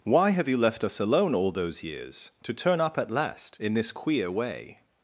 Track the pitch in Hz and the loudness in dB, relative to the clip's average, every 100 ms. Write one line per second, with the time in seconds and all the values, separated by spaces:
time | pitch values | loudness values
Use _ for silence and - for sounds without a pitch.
0 | - 143 196 185 139 127 113 113 104 - | 4 4 6 2 2 4 2 2 -2 0
1 | 104 151 196 104 95 92 87 80 82 69 | 2 2 2 2 0 0 -4 -4 -8 -10
2 | 62 - - _ - 117 180 175 160 151 | -10 -12 -14 _ -10 -2 0 2 0 -2
3 | 113 120 151 - - - 107 110 110 - | -2 -2 -2 -6 -14 -6 0 0 0 -4
4 | - 147 90 95 120 67 - - _ _ | -2 0 0 -2 -4 -8 -14 -20 _ _